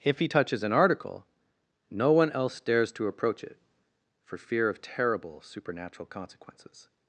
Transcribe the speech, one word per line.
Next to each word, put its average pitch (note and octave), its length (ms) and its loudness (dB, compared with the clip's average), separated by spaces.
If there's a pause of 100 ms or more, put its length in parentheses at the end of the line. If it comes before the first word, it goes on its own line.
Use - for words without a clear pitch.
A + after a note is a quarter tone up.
If C#3+ 160 2
he E3 80 0
touches B2+ 380 2
an G#2+ 100 -2
article, D3 520 2 (640)
no A#2+ 220 2
one D#3+ 200 6
else C3 280 -4
dares A#2 340 2
to A2 140 -4
approach G#2+ 360 -2
it, - 140 -16 (640)
for - 140 -14
fear A2+ 320 0
of F#2+ 120 -6
terrible F#2+ 600 -4
supernatural F2 640 -12
consequences. - 840 -18 (200)